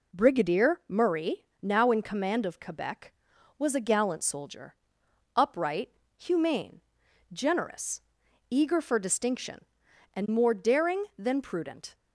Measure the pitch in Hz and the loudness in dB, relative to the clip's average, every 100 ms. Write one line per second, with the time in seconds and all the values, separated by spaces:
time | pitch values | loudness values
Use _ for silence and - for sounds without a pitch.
0 | _ 170 240 262 175 175 254 339 - 190 | _ 6 6 6 2 4 4 2 -4 0
1 | 226 160 165 381 _ _ 190 202 240 220 | 2 0 -4 -6 _ _ -2 2 4 2
2 | 208 208 190 233 202 - - 165 135 - | 0 -4 -2 -2 -4 -8 -14 -10 -10 -10
3 | - _ _ _ _ _ 294 262 214 214 | -18 _ _ _ _ _ -2 0 2 2
4 | 208 160 - 143 143 - 127 _ _ _ | 2 0 -4 -4 -12 -14 -18 _ _ _
5 | _ _ _ - 151 175 156 160 240 _ | _ _ _ 0 0 0 -4 -4 -8 _
6 | _ _ - 349 330 254 - - _ _ | _ _ -2 0 2 -2 -4 -18 _ _
7 | _ _ _ 175 269 339 170 - - - | _ _ _ -4 -2 0 -4 -8 -8 -8
8 | _ _ _ _ _ 254 294 330 - 226 | _ _ _ _ _ 0 2 0 0 -2
9 | 185 - 247 254 - - _ _ _ _ | 0 -2 -2 -4 -8 -14 _ _ _ _
10 | _ - 208 220 240 208 190 277 330 381 | _ -8 -2 2 2 2 2 2 2 -2
11 | 403 - 208 277 - 175 135 - - - | -6 -6 -2 -2 -4 -8 -8 -14 -18 -20
12 | _ | _